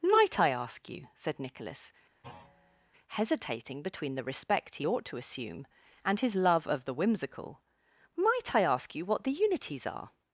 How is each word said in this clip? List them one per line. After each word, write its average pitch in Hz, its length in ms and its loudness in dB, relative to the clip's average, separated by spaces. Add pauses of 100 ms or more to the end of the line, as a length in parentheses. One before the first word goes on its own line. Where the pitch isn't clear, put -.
'Might 415 360 6
I 165 100 6
ask 123 400 -4
you,' - 240 -12
said - 260 -6
Nicholas, - 540 -10 (1160)
hesitating 143 720 -2
between 147 320 -4
the 131 80 -4
respect - 540 -2
he 143 100 -4
ought 202 220 0
to - 100 -8
assume, 107 500 -8 (380)
and 202 160 0
his 226 140 0
love 180 320 4
of 135 180 0
the 131 80 -6
whimsical, 185 720 -2 (540)
'might 453 380 2
I 226 80 8
ask 131 320 2
you 165 120 -6
what 208 180 0
the 262 80 0
unities 349 540 0
are? - 240 -6 (220)